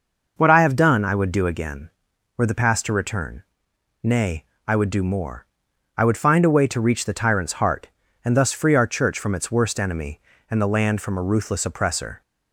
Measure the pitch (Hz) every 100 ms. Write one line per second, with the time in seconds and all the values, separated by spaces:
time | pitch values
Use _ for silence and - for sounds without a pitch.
0 | _ _ _ _ 156 160 160 131 160 120
1 | 98 101 98 98 90 85 80 71 80 _
2 | _ _ _ - 117 110 117 110 - 104
3 | 90 101 69 65 _ _ _ _ _ _
4 | 113 120 101 78 _ _ - 107 101 98
5 | 92 98 76 58 _ _ _ _ _ -
6 | 117 113 151 160 170 147 135 123 113 120
7 | - 101 117 101 87 - 101 73 - _
8 | _ _ 120 120 135 - 156 147 113 -
9 | 117 - 107 90 - 117 117 - 95 82
10 | 73 73 _ _ _ 110 101 107 107 107
11 | - 95 90 107 - 95 92 - 95 -
12 | 55 - _ _ _